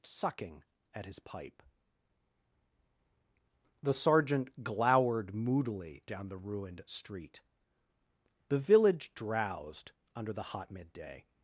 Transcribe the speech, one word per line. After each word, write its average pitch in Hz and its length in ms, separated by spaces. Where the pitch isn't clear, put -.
Sucking 85 600
at 104 100
his 95 140
pipe; - 420
the 135 100
Sergeant 143 680
glowered 113 720
moodily 110 720
down 98 200
the 95 120
ruined 95 480
street. - 540
The 143 80
village 190 560
drowsed 98 760
under 110 180
the 101 160
hot 98 240
midday. 82 540